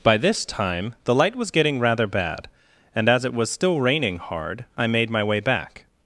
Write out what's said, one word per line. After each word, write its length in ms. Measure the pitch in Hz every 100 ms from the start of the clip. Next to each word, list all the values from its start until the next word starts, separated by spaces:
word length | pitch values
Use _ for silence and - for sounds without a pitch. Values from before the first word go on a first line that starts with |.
By 140 | 113 110
this 280 | 165 220
time 500 | - - 98 87 107 -
the 100 | -
light 220 | 123 180
was 160 | 247 214
getting 280 | 165 151 135
rather 280 | 120 117 107
bad, 400 | 101 85 76 - _ _ _ _
and 120 | 110 110
as 160 | 123
it 100 | 127
was 180 | 120 113
still 280 | - 185 160
raining 380 | 123 147 113 87
hard 480 | - 85 80 113 -
I 120 | - 117
made 220 | 117 113
my 140 | 113
way 160 | 104 104
back. 460 | 101 113 - - _ _